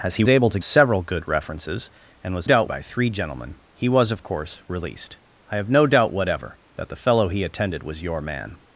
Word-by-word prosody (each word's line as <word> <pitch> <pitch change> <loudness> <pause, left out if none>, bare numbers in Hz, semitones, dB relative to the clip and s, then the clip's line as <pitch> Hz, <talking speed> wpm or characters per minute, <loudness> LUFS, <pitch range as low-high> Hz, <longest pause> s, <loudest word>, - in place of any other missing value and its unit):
As 90 -1 +1
he 110 - +3
able 130 -3 +6
to 100 - -3
several 120 -8 +6
good 85 -2 -6
references, 75 -1 -4 0.3
and 90 0 -6
was 90 - -4
doubt - - +4
by - - -7
three 125 -1 -2
gentlemen, 80 - -7 0.2
he 125 - -3
was, 125 -3 +4
of 115 - -6
course, 75 +3 -8
released. 90 -4 -8 0.3
I 105 - -4
have 105 +2 -4
no 145 +3 +6
doubt - - +4
whatever - - -4 0.2
that - - -10
the - - -11
fellow 115 -5 +2
he 100 +2 -3
attended 90 -1 -4
was 80 +1 -10
your 85 -2 -5
man. 75 -4 -10
95 Hz, 210 wpm, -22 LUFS, 80-115 Hz, 0.3 s, able